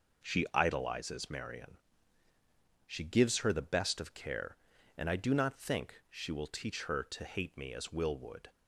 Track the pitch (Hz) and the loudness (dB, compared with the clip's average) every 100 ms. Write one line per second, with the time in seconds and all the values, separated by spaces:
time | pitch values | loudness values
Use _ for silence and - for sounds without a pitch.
0 | _ _ - 90 - - 82 71 62 60 | _ _ -2 0 2 4 4 4 -2 -4
1 | - - - 71 60 60 - - _ _ | -6 -8 -8 -8 -8 -10 -14 -20 _ _
2 | _ _ _ _ _ _ _ _ _ - | _ _ _ _ _ _ _ _ _ -6
3 | 82 113 120 - 110 76 69 90 98 - | 4 6 6 6 2 2 2 2 2 -2
4 | 82 - 73 60 50 - _ _ - - | -6 -8 -4 -4 -4 -12 _ _ -18 -4
5 | 82 92 120 139 135 - - 113 - - | 0 2 4 4 2 -2 -2 -2 -2 -16
6 | _ - - 73 76 - 117 - - 73 | _ -8 -4 -4 -4 -4 -6 -6 -2 -2
7 | - - - - 85 - 67 60 - 78 | -2 -8 -6 -4 -4 -6 -8 -8 -6 0
8 | 80 71 60 55 - _ | 0 0 -8 -12 -16 _